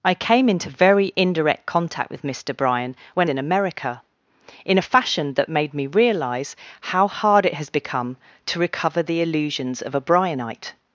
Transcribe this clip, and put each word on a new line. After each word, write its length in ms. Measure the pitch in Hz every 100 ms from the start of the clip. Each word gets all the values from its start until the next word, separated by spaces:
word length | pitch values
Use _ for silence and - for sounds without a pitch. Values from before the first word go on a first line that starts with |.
I 120 | 185
came 340 | 180 - 240 262
into 220 | 180 -
very 420 | 135 185 202 196
indirect 520 | - 185 160 151 - -
contact 420 | 170 170 - -
with 140 | 135
Mister 320 | 143 127 -
Bryan 400 | 127 135 123 123 131 -
when 140 | - 175
in 80 | 135
America, 640 | 143 190 196 - 135 120 _ _ _ _ - -
in 120 | - 190
a 100 | -
fashion 480 | 190 - - 147
that 120 | 135 147
made 260 | 156 151
me 140 | 143 139
realise 720 | 175 240 196 131 123 139 - - -
how 260 | - 185 196
hard 380 | - 214 208
it 80 | 185
has 160 | 147 147
become 480 | 147 - 131 123 131 _ _ -
to 120 | 170
recover 420 | 170 - 165 175
the 200 | 165 170
illusions 600 | 170 156 151 - 127 127
of 140 | -
a 60 | 139
Bryanite. 720 | 135 175 185 139 117 123 - - _